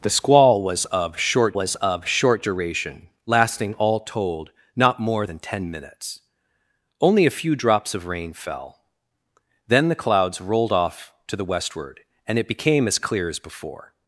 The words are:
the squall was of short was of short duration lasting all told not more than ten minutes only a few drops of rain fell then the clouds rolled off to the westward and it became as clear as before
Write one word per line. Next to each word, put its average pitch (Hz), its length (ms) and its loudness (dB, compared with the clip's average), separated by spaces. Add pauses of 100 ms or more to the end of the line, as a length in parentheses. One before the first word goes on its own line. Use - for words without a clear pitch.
the 107 80 -2
squall 131 540 6
was 92 220 -2
of 85 300 -2
short 113 400 0
was 95 200 -4
of 90 280 -2
short 120 380 0
duration 87 680 -6 (160)
lasting 113 500 2
all 110 240 0
told 87 520 -6 (260)
not 127 240 2
more 110 260 -2
than 82 140 -8
ten 95 320 -8
minutes - 500 -14 (800)
only 190 240 6
a 139 160 2
few 160 160 0
drops 113 380 2
of 87 120 -6
rain 85 280 -8
fell 69 480 -12 (840)
then 135 220 4
the 165 80 0
clouds 92 460 0
rolled 107 320 0
off 87 400 -2 (140)
to - 100 -6
the 98 60 -4
westward 85 560 -6 (260)
and 110 120 -2
it 113 100 -2
became 143 380 0
as 101 120 -2
clear 90 320 -2
as 78 80 -8
before - 560 -14 (140)